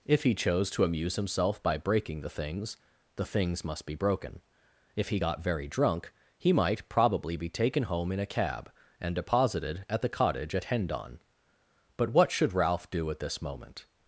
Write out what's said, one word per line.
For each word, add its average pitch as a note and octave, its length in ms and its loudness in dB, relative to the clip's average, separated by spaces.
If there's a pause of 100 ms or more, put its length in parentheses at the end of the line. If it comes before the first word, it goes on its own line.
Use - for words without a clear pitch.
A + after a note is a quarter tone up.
If D3 180 4
he B2 100 6
chose F#2+ 380 2
to - 120 2
amuse E2+ 320 0
himself G2 460 0
by D#2+ 160 0
breaking E2+ 440 0
the D2 80 -6
things, E2 480 -6 (400)
the G2 80 -4
things F2 380 -2
must D2+ 220 -6
be D#2 100 -6
broken. F#2+ 460 -2 (540)
If G#2+ 140 -2
he G2+ 100 0
got E2 260 -2
very D#2+ 240 -2
drunk, F2 460 0 (240)
he F3+ 160 2
might G#2 360 2
probably G2+ 460 2
be E2 140 -4
taken B2+ 360 0
home F2+ 280 -2
in F#2+ 60 -2
a G2 80 -2
cab, C2+ 440 -4 (300)
and F2 140 -2
deposited F2 720 0
at A2 120 -2
the B2 80 0
cottage D#2+ 460 0
at F#2 100 0
Hendon. D#2+ 540 -4 (760)
But A2+ 140 2
what E3+ 200 6
should B2+ 220 2
Ralph F2 380 0
do D#2+ 200 -2
at D2+ 80 -6
this - 220 -6
moment? B1+ 440 -10 (220)